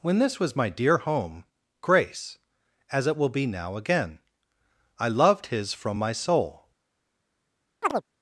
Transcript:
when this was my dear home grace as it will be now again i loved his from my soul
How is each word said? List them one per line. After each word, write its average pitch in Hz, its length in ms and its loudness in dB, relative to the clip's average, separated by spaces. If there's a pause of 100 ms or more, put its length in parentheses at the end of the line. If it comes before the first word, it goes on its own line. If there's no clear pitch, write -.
when 175 160 0
this 254 220 0
was 147 160 -2
my 123 140 2
dear 131 280 2
home 90 480 -4 (360)
grace - 580 0 (520)
as 135 140 0
it 151 100 2
will 147 140 0
be 135 160 -2
now 95 320 -6
again 107 400 -2 (800)
i 117 100 -2
loved 151 400 4
his 104 280 -4
from 104 240 -4
my 110 160 -2
soul 127 520 0 (1600)